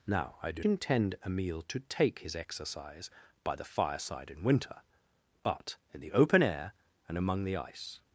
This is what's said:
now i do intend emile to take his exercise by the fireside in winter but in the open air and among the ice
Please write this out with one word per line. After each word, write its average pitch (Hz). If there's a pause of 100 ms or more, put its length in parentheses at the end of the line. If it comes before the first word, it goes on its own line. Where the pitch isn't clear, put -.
now 90
i 80
do 82
intend 131 (100)
emile 92
to -
take -
his 80
exercise 78 (340)
by 69
the -
fireside 73
in 73
winter 123 (680)
but - (160)
in 73
the 78
open 156
air 87 (340)
and 82
among 92
the 95
ice - (140)